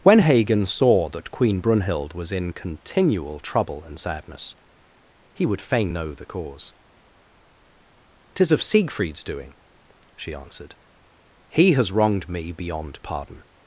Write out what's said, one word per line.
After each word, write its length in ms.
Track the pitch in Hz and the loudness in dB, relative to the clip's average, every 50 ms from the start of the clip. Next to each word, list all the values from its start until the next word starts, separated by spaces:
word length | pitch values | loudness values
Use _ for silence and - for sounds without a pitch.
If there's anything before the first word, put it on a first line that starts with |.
| - | 8
When 160 | 185 214 | 8 8
Hagen 480 | 226 175 156 135 120 107 98 113 104 98 | 8 8 6 6 4 4 4 2 2 2
saw 440 | - - - 135 127 110 95 82 76 | 0 0 2 4 4 6 4 2 -2
that 220 | - 82 - - | -6 -10 -12 -12
Queen 280 | - - 123 110 98 92 | -2 0 2 2 2 0
Brunhild 540 | 87 113 113 107 90 92 87 76 71 73 80 | 0 2 2 2 2 0 -2 -4 -6 -8 -8
was 180 | 87 85 85 | -10 -8 -6
in 200 | 95 92 90 87 85 | -4 -4 -4 -6 -6
continual 880 | - - 92 78 - _ - - 190 190 160 113 90 71 71 76 73 | -8 -8 -8 -8 -8 _ -4 0 2 2 2 2 0 -4 -8 -10 -12
trouble 440 | - - - 120 101 - 73 73 78 | -12 -2 -2 -2 -2 -2 -6 -10 -12
and 140 | 78 76 - | -12 -10 -8
sadness 560 | - 90 80 76 - - 76 - - - - _ _ _ _ _ _ _ _ _ _ _ _ _ _ _ _ - | -6 -6 -6 -8 -10 -14 -16 -14 -14 -14 -14 _ _ _ _ _ _ _ _ _ _ _ _ _ _ _ _ -2
he 60 | 185 | 0
would 160 | 120 101 - | 0 0 -4
fain 320 | - - - 120 107 87 | -2 -2 0 0 0 -2
know 240 | 82 85 80 78 73 | -2 -4 -6 -6 -8
the 100 | - - | -12 -14
cause. 480 | - - 92 82 71 69 - - - _ _ _ _ _ _ _ _ _ _ _ _ _ _ _ _ _ _ _ _ _ _ _ _ _ _ _ _ _ _ _ _ _ | -10 -10 -8 -8 -8 -12 -14 -18 -20 _ _ _ _ _ _ _ _ _ _ _ _ _ _ _ _ _ _ _ _ _ _ _ _ _ _ _ _ _ _ _ _ _
"'Tis 160 | - 185 139 | 0 4 4
of 120 | 160 131 | 4 2
Siegfried's 600 | - - - 214 190 147 - - 98 80 76 - | 2 4 4 2 2 2 -2 -4 -4 -4 -4 -8
doing," 320 | - - 76 71 65 69 - _ _ _ _ _ _ _ _ _ _ _ _ | -8 -8 -8 -8 -10 -14 -18 _ _ _ _ _ _ _ _ _ _ _ _
she 180 | - - - 76 | -14 -12 -12 -10
answered. 400 | 69 67 65 - - 73 - - _ _ _ _ _ _ _ _ _ _ _ _ _ _ | -12 -12 -14 -14 -14 -14 -16 -20 _ _ _ _ _ _ _ _ _ _ _ _ _ _
"He 260 | _ - 156 180 196 147 | _ 2 4 6 6 6
has 180 | 135 117 90 | 4 2 2
wronged 360 | 92 107 107 107 101 98 80 | 2 2 2 4 2 -2 -4
me 220 | 85 90 87 82 85 | -6 -8 -8 -6 -8
beyond 480 | 82 - 90 85 82 78 78 73 71 - - | -8 -8 -6 -6 -6 -6 -8 -10 -12 -14 -10
pardon." 400 | - 80 73 73 - - - - _ _ _ _ | -8 -8 -8 -8 -10 -16 -20 -20 _ _ _ _